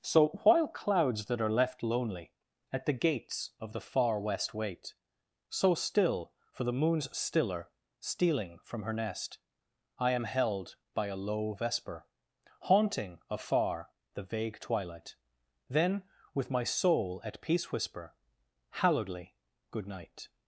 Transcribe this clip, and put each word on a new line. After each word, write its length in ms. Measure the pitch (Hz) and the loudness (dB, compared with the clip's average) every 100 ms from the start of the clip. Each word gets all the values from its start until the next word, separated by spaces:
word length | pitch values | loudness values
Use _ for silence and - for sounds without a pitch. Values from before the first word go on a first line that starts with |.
So 280 | - 165 151 - | 4 6 6 6
while 240 | 208 233 156 | 6 6 4
clouds 580 | - 202 190 139 107 | -2 0 2 2 0
that 160 | 104 117 | -4 0
are 100 | 110 | 2
left 320 | 110 127 - | 2 0 0
lonely 480 | 113 120 120 90 85 _ _ _ _ | -2 0 0 -6 -10 _ _ _ _
At 140 | 135 | -4
the 80 | - | -2
gates 580 | 127 165 139 - - - _ | 2 0 0 -6 -10 -10 _
of 140 | 110 | -8
the 100 | 107 | -8
far 380 | - 135 120 107 | -2 0 2 2
West 340 | 104 98 - | 0 -2 -4
Wait, 400 | 110 107 90 - _ _ _ _ _ _ | -4 -4 -6 -14 _ _ _ _ _ _
so 220 | - 190 | 2 2
still, 600 | 170 - - 175 95 82 _ _ | 2 2 2 2 0 -4 _ _
for 120 | - | -4
the 100 | 120 | -2
moon's 420 | 123 160 165 143 - | 2 2 2 -2 -6
stiller 520 | - 165 117 87 85 _ _ _ | -2 0 0 -2 -8 _ _ _
Stealing 600 | - - 175 139 90 85 | -10 0 2 2 -2 -10
from 200 | - 113 | -10 -6
her 100 | 104 | -4
nest, 460 | 110 110 - - - _ _ _ _ _ _ | -2 -4 -6 -10 -14 _ _ _ _ _ _
I 160 | 127 | 0
am 100 | 123 | 0
held 540 | 110 131 120 98 92 - _ | 0 2 2 0 -6 -16 _
by 140 | - 101 | -4 -2
a 100 | 95 | -2
low 360 | 101 107 107 | -2 0 -2
vesper 540 | 101 98 - - 85 _ _ _ _ _ _ | -2 -4 -4 -6 -10 _ _ _ _ _ _
Haunting 560 | - 208 214 - 95 85 _ | 4 6 6 0 -6 -10 _
afar 600 | 104 - 131 104 82 85 _ _ | -8 0 2 2 -2 -8 _ _
the 80 | - | -10
vague 360 | 95 113 113 107 | -6 -4 -4 -6
twilight, 560 | - 113 90 85 - - _ _ _ _ _ | -2 -2 -2 -8 -14 -20 _ _ _ _ _
Then 340 | 135 180 196 - _ _ | 0 2 0 -6 _ _
with 180 | 139 120 | -4 -2
my 120 | 131 | -2
soul 580 | 117 - 185 147 95 92 | -2 0 2 2 0 -6
at 160 | 110 - | -8 -10
peace 300 | - 175 - | -2 -2 0
whisper 420 | 117 - 90 85 _ _ _ _ _ _ | -6 -6 -10 -14 _ _ _ _ _ _
Hallowedly 680 | - 185 143 95 90 92 _ _ _ _ | 0 2 2 -2 -6 -10 _ _ _ _
good 160 | 113 95 | -6 -6
night. 420 | 95 85 - - _ | -10 -12 -16 -18 _